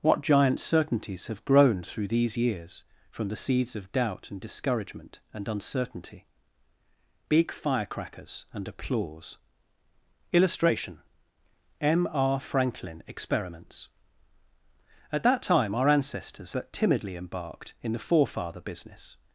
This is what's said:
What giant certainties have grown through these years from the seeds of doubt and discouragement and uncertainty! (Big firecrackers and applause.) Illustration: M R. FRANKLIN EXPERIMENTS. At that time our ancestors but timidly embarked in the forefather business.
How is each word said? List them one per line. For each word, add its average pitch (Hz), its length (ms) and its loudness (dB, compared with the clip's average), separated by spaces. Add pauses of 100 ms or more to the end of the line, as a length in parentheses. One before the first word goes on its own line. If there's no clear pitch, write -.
What 156 200 4
giant 139 380 4
certainties 127 680 0
have 110 180 -8
grown 135 380 6
through 104 240 -4
these 117 280 0
years 104 500 -2 (260)
from 107 180 -4
the 107 80 -2
seeds 127 400 0
of 95 160 -8
doubt 117 380 -2
and 101 100 -8
discouragement 104 800 -4 (140)
and 101 120 -6
uncertainty! 104 800 -4 (1000)
(Big 160 240 4
firecrackers - 1000 -4
and 101 120 -4
applause.) 90 680 -6 (960)
Illustration: 165 680 2 (840)
M 165 320 4
R. 135 260 2
FRANKLIN 117 680 -2
EXPERIMENTS. 87 840 -6 (1200)
At 147 120 0
that 254 180 4
time 117 320 2
our 131 160 4
ancestors 135 640 0
but - 180 -4
timidly 113 460 0
embarked 87 640 -8
in 113 100 -2
the 113 80 -2
forefather 101 640 0
business. - 560 -12 (160)